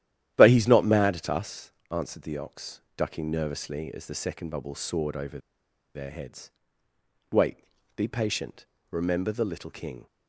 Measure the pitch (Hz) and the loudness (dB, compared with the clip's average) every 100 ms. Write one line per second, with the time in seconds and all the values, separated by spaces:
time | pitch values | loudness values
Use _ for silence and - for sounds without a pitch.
0 | _ _ _ - 117 123 107 117 98 107 | _ _ _ 8 10 10 8 6 6 4
1 | 101 87 - 78 101 - - _ _ 85 | 4 0 -4 -4 -4 -14 -18 _ _ -6
2 | 71 80 80 73 71 - - - _ - | -6 -10 -8 -8 -8 -14 -18 -18 _ -6
3 | 78 - 78 80 76 73 - 73 78 - | -4 -4 -4 -2 -2 -6 -8 -8 -8 -12
4 | - 73 90 - 82 76 67 71 - 85 | -10 -6 -6 -8 -8 -8 -8 -10 -6 -4
5 | 76 71 71 69 _ _ _ _ _ 73 | -4 -6 -8 -12 _ _ _ _ _ -12
6 | 69 78 65 - - _ _ _ _ _ | -10 -10 -12 -14 -20 _ _ _ _ _
7 | _ _ _ 107 82 - _ _ _ - | _ _ _ 2 2 -2 _ _ _ -6
8 | 104 123 110 - 67 - - _ _ 85 | -4 -2 -2 -4 -8 -12 -20 _ _ -2
9 | 87 87 92 110 107 82 78 - 80 62 | 0 0 -2 -2 -4 -4 -12 -10 -10 -10
10 | 53 _ | -18 _